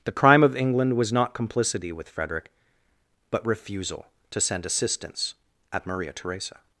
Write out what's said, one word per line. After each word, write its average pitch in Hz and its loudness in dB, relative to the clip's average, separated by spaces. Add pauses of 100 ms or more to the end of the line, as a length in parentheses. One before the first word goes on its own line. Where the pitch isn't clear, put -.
The 113 -2
crime 143 8
of 135 6
England 131 0
was 117 0
not 123 0
complicity 110 -4
with 82 -12
Frederick, 80 -8 (800)
but - -4
refusal 98 -6 (240)
to 104 -4
send 90 -4
assistance - -6 (360)
at 95 -6
Maria 92 -6
Theresa. - -10 (180)